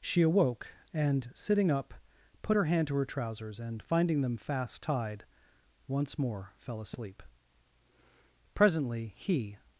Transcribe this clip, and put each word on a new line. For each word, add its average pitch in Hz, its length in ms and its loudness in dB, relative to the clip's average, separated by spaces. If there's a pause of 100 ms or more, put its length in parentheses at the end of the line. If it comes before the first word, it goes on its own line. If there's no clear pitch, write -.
She - 200 4
awoke 160 440 4 (240)
and, 139 400 0
sitting 202 380 2
up, 139 240 0 (480)
put 214 160 2
her 202 80 4
hand 156 240 2
to 139 80 -2
her 139 100 2
trousers 113 540 -6
and 113 240 -8
finding 165 400 2
them 120 160 0
fast 131 460 -6
tied, 113 420 -4 (640)
once 139 300 -2
more 107 400 -4
fell 110 240 -10
asleep. 104 420 -10 (1300)
Presently, 127 600 2
he 110 420 -2 (220)